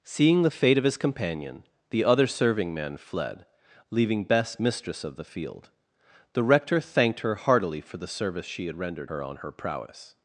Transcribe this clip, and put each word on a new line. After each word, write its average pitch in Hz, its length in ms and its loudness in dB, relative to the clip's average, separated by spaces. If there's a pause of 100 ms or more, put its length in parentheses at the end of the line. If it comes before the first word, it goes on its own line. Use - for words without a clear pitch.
Seeing 160 380 4
the 165 100 4
fate 135 260 4
of 131 60 2
his 139 140 0
companion, 82 640 -4 (280)
the 113 120 0
other 123 240 6
serving 107 460 0
man 73 240 -6
fled, 71 480 -8 (440)
leaving 110 340 0
Bess 113 360 0
mistress 113 440 -4
of 71 120 -8
the 80 80 -12
field. - 460 -12 (640)
The 120 100 0
rector 147 360 4
thanked 120 400 0
her 110 160 -2
heartily 98 480 2
for - 160 -14
the 85 100 -10
service 90 380 -6
she - 220 -8
had 78 100 -8
rendered 82 340 -8
her 73 180 -6
on 69 140 -8
her 76 140 -10
prowess. - 640 -10 (100)